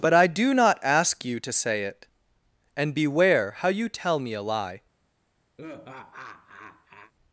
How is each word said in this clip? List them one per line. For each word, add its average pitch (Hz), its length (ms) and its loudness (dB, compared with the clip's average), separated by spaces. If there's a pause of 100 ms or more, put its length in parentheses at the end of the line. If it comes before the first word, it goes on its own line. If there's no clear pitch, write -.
But 160 140 4
I 175 100 8
do 208 300 0
not 233 260 4
ask 156 420 0
you 120 160 -6
to 123 140 -8
say 107 300 -2
it, - 240 -10 (680)
and 147 200 -4
beware 147 600 2
how 180 100 -2
you 202 200 -2
tell 175 300 -4
me 123 160 -6
a 104 80 -6
lie. 101 400 -6 (2500)